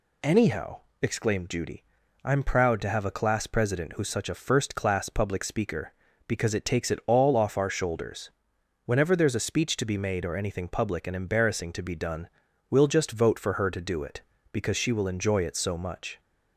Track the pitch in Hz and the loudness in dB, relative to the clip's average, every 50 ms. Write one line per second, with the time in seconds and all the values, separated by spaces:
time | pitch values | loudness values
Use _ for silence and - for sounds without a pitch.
0 | _ _ _ _ - 139 170 226 240 170 107 90 64 - - - _ _ _ _ | _ _ _ _ 0 4 6 6 6 6 4 0 -6 -8 -12 -16 _ _ _ _
1 | - - - - - 113 104 92 87 90 - 85 78 62 - - _ _ _ _ | -4 -2 -2 -2 0 0 0 0 -2 -4 -4 -4 -4 -4 -8 -14 _ _ _ _
2 | _ _ _ _ _ 123 139 139 131 - - 127 127 123 117 101 107 101 107 110 | _ _ _ _ _ 0 0 2 2 2 4 6 6 6 4 2 0 -2 -2 -2
3 | 98 95 - - 113 107 110 107 - - - 117 110 101 98 87 82 - - - | -2 -4 -4 0 0 2 2 0 -2 -2 0 2 2 2 0 -4 -6 -8 -6 -6
4 | 101 - - 104 - - 87 - - - 127 143 - - - - - 107 101 95 | -6 -4 -4 -4 -4 -4 -8 -8 0 2 2 2 2 0 -8 -2 0 2 2 2
5 | - - _ - 110 98 98 92 - - - 110 104 - - 78 - - _ _ | -2 -2 _ 0 0 0 0 -4 -4 -4 -4 -4 -4 -2 -4 -6 -8 -8 _ _
6 | _ _ _ _ _ - 117 - - 110 104 98 _ - 127 123 - - - - | _ _ _ _ _ -6 -2 0 0 0 0 0 _ 0 0 0 0 0 -4 -2
7 | _ - 117 127 135 143 135 113 107 101 - 101 98 95 - - 101 87 82 76 | _ 2 4 4 6 4 4 4 2 2 0 -2 -2 -2 -2 -2 -2 -4 -4 -6
8 | 65 53 - - - - _ _ _ _ _ _ _ _ _ _ _ - 120 135 | -8 -10 -10 -14 -16 -16 _ _ _ _ _ _ _ _ _ _ _ 0 2 2
9 | 151 165 185 170 165 139 120 107 - - _ 156 165 - - - 131 110 104 98 | 4 2 4 4 4 2 2 0 -4 0 _ 0 0 0 -2 -4 -2 -2 -2 -2
10 | 98 98 95 90 85 87 82 98 104 101 - 95 90 87 - - 117 101 87 82 | -2 -2 -2 -2 -4 -4 -4 -4 -4 -4 -4 -6 -8 -4 -2 -2 -2 -2 -2 -4
11 | - 90 90 92 92 87 110 113 113 110 98 - 87 85 - - 90 90 87 78 | -4 -6 -6 -6 -4 -2 2 2 2 2 0 -2 -8 -8 -8 -8 -6 -6 -6 -4
12 | 87 82 80 78 85 - _ _ _ _ _ _ _ _ 123 131 147 143 165 160 | -4 -6 -4 -6 -8 -14 _ _ _ _ _ _ _ _ 4 4 6 6 4 2
13 | 151 - 120 107 117 113 - - - 104 90 - 101 92 85 95 85 95 90 78 | 0 0 0 2 4 4 4 2 -2 -4 -2 0 -2 -2 -2 -4 -6 -4 -4 -4
14 | 69 67 _ - _ _ _ _ _ _ - 104 - - 98 - - 127 117 107 | -4 -8 _ -16 _ _ _ _ _ _ -8 -4 -2 -2 -2 0 0 0 0 0
15 | 98 95 92 90 90 107 107 98 87 80 - - - 98 87 85 90 90 82 - | -2 -2 -4 0 0 2 2 2 0 -2 -4 -4 -4 -2 -4 -4 -4 -6 -8 -8
16 | - - - _ _ _ _ _ _ _ _ | -12 -14 -14 _ _ _ _ _ _ _ _